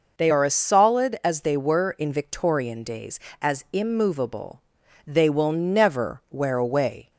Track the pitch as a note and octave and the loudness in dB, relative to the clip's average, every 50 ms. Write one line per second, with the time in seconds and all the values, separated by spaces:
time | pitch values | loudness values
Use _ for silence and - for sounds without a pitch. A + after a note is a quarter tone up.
0 | _ _ _ - E3 D#3+ D3+ C#3+ C#3+ C#3+ - - - - G#3 F#3+ G3+ A3+ A#3+ B3 | _ _ _ 0 2 2 4 4 2 2 0 -2 0 4 6 6 6 6 4 2
1 | B3+ C4 A3 - - F3 E3+ D3+ - D#3+ D3 C#3+ C3+ D3 D#3 E3+ F#3 F#3+ - - | 0 -2 -4 -2 -2 -2 -2 0 -2 -2 -2 0 2 2 2 2 0 -2 -2 -4
2 | D3+ D3 C3+ D3+ C#3+ _ - - - E3+ D#3 C#3+ B2+ A#2+ A2+ A2+ A2+ - A#2 A2 | -4 -2 -2 -4 -6 _ -8 -2 0 0 0 0 -2 -4 -8 -8 -8 -10 -10 -10
3 | G#2+ G#2 - - - - - _ - D3 C#3+ C3+ - _ - F#3+ G#3+ A3+ A#3 A3 | -10 -12 -14 -14 -16 -20 -12 _ -2 -2 -2 -4 -8 _ -4 -4 -2 -2 0 0
4 | G#3+ G3+ E3 C#3 B2+ A2 - G2+ G2 F2 - - _ _ _ _ _ _ - - | 0 0 0 -2 -4 -4 -4 -10 -12 -12 -16 -20 _ _ _ _ _ _ -20 -20
5 | _ D3+ C#3+ D#3+ D#3+ D#3 C#3+ D3 D3+ D3+ D#3 E3 F3 F3+ F#3+ G#3+ A3 G3 C#3+ B2+ | _ -2 2 2 4 4 4 2 0 0 0 -2 -2 0 2 4 2 2 2 -2
6 | A2+ F2 - - _ _ - C3+ C#3+ C3+ B2+ B2 B2 A#2+ C3 C#3+ C#3 A#2 G#2+ - | -4 -4 -6 -12 _ _ -6 -4 -2 -2 0 0 0 0 2 0 0 0 -4 -8
7 | - _ _ | -20 _ _